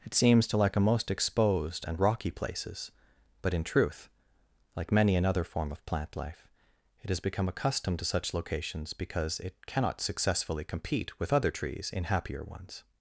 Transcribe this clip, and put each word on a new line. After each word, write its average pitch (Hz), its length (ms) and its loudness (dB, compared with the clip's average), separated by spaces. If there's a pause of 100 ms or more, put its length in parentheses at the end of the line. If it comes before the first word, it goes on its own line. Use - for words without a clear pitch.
It - 100 -10
seems 120 340 6
to - 100 0
like 101 180 4
a 104 40 4
most 107 320 4
exposed 95 760 0
and 80 120 -4
rocky 104 320 2
places, - 600 -8 (500)
but 90 120 0
in 85 100 0
truth, - 460 0 (680)
like - 180 -2
many 104 240 6
another 90 280 2
form 80 280 -4
of - 140 -12
plant 76 300 -4
life, 73 320 -8 (560)
it - 60 -6
has 90 100 0
become 95 300 -2
accustomed 90 500 -2
to 90 60 -6
such - 280 -2
locations 80 600 -4
because - 460 -4
it - 260 -10
cannot - 360 -2
successfully - 600 -2
compete - 560 -4
with - 140 0
other 117 180 2
trees - 420 -6
in 87 120 -2
happier 80 380 -4
ones. - 400 -14 (180)